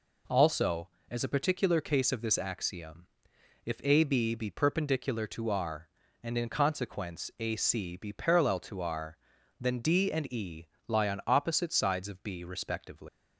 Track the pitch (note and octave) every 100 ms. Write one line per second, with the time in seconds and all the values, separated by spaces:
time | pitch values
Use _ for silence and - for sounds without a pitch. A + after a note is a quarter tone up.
0 | _ _ - B2+ D#3+ - G2+ E2+ E2+ _
1 | _ B2 B2+ C3+ - F3+ F3+ E3+ - C#3
2 | C3 A#2+ A2+ - F#2+ F#2 - F2 D#2+ E2
3 | F2+ _ _ _ _ _ - - C#3 D3
4 | D3+ C3 A2+ A2+ G#2+ - D3 E3 D3 C3
5 | - A2 A2 - A2+ G2+ E2+ D#2 D#2+ _
6 | _ _ A#2 A#2+ A#2+ - D3+ D3+ B2+ -
7 | F2 E2+ - - A2+ A2+ - A2+ F2+ F2+
8 | G#2+ - - F3 C3 F#2 - F#2+ E2+ D#2
9 | D#2+ - _ _ _ _ A#2+ B2 C3+ F3+
10 | G3 D#3+ D3 A#2+ F#2+ D#2+ D#2 _ - A2
11 | G#2 G2 - C3 E3 - E3+ - G2+ F#2
12 | F#2+ F#2 A2 F2+ F2 F2+ - F2 - E2
13 | D#2 _ _